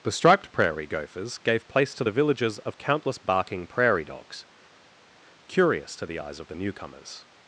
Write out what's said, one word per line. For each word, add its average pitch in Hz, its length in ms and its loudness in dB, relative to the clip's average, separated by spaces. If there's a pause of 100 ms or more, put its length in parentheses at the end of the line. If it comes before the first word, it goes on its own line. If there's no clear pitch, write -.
The 110 80 -2
striped - 400 4
prairie 78 360 0
gophers 87 500 -8
gave 113 300 0
place 135 260 0
to - 100 0
the 110 120 6
villages 127 460 0
of - 180 -10
countless 147 420 -2
barking 92 480 -2
prairie 104 400 2
dogs, - 400 -16 (1040)
curious 143 480 0
to 95 120 -10
the 82 120 -8
eyes 73 240 -10
of 76 60 -14
the 78 80 -14
newcomers. 82 720 -10 (200)